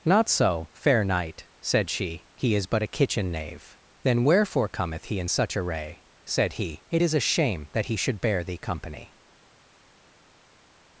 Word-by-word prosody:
"Not 205 +7 +5
so, 80 -2 +3
fair 130 -7 +3
knight," 90 -4 -3
said - - +1
she; 80 -1 -4
"he 120 -5 +1
is 100 -2 0
but 110 +2 +1
a 110 - -1
kitchen 105 -10 0
knave." 80 -2 -9 0.3
"Then 120 -2 +3
wherefore 155 - +4
cometh 80 -4 -5
he 105 - -3
in 90 -1 -4
such - - +1
array?" 80 -4 -5 0.2
said - - +1
he; 80 -1 -6
"it 165 0 +2
is 170 -2 +3
a 155 - +4
shame 110 - +1
that - - -1
he 115 - -2
should 105 +2 -1
bear 100 -6 +1
thee 90 0 -7
company." - - -8
105 Hz, 170 wpm, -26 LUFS, 85-130 Hz, 0.3 s, Not